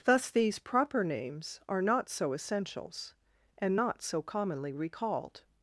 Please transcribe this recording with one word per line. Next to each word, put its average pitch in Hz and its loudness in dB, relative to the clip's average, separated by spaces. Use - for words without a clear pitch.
Thus 254 4
these 220 4
proper 254 2
names 147 -4
are 190 2
not 220 2
so 143 0
essentials, - -6
and 196 2
not 233 0
so 160 -2
commonly 151 -2
recalled. 165 -4